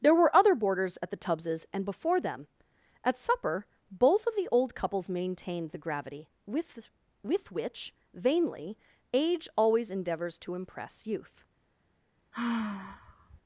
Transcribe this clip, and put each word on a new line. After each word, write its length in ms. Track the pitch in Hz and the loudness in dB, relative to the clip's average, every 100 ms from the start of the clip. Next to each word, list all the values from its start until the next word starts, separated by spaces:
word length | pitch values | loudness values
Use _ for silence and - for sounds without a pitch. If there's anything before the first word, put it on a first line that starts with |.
There 140 | 294 | 6
were 200 | 330 339 | 6 8
other 200 | 349 403 | 8 6
boarders 420 | 277 196 185 185 - | 4 2 0 -2 -4
at 80 | - | -8
the 60 | 185 | -6
Tubbses', 480 | - 165 165 160 - | -2 -2 -2 -4 -4
and 140 | 202 | -4
before 340 | 190 190 320 359 | -4 -4 0 0
them 280 | 196 123 147 _ _ _ _ _ | 0 -8 -14 _ _ _ _ _
at 140 | 247 247 | -2 -2
supper 480 | - 480 165 170 - _ _ | -2 0 0 -4 -6 _ _
both 340 | 190 254 392 | 4 6 6
of 100 | - | 2
the 120 | 440 349 | -2 2
old 220 | 240 254 | 2 2
couples 360 | - 190 196 180 | -2 -2 -2 -4
maintained 640 | 180 185 180 - 175 160 | -4 -4 -4 -6 -6 -6
the 60 | 156 | -8
gravity 500 | 160 147 135 143 151 _ - | -6 -6 -6 -14 -16 _ -6
with 420 | 254 - 233 - _ _ _ | -6 -6 -14 -20 _ _ _
with 280 | 208 359 - | -4 -4 -2
which, 420 | 170 147 - - _ _ | -6 -6 -8 -14 _ _
vainly, 640 | - 214 330 294 127 156 220 _ _ _ | -2 0 2 0 -4 -12 -14 _ _ _
Age 340 | 262 320 349 - | 0 0 -2 -4
always 360 | - 220 226 226 | 2 4 2 0
endeavors 480 | 190 180 165 170 - | -4 -4 -4 -4 -8
to 160 | - | -8
impress 500 | 180 185 - 113 - | -8 -8 -12 -12 -12
Youth. 400 | 220 202 - _ _ _ _ _ _ _ _ _ _ - 240 233 214 196 196 190 - - _ - | -6 -8 -8 _ _ _ _ _ _ _ _ _ _ -6 -2 -2 -4 -8 -14 -18 -20 -20 _ -20